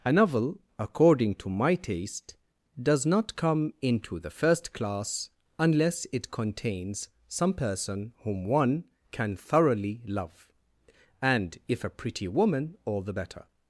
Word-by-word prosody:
A - - +2
novel, 155 - +4 0.2
according 115 - +5
to 95 - -9
my 115 - +3
taste, 95 - -7 0.5
does 150 +2 +3
not 205 +8 +2
come 155 -2 +1
into 115 -8 -1
the 85 - -10
first 165 +2 +2
class 100 -2 -3 0.3
unless 165 +1 +3
it 130 - -5
contains 105 -3 -4 0.2
some 175 - +1
person 100 - -4
whom 95 -3 -4
one 145 +4 +3 0.3
can 110 -5 -3
thoroughly 115 - +2
love, 95 -4 -7 0.7
and 125 -10 +2
if - - -2
a - - -3
pretty 95 - -6
woman 160 - +1
all 105 -2 -2
the 105 +2 -6
better. 95 -1 -8
115 Hz, 135 wpm, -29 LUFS, 100-155 Hz, 0.7 s, according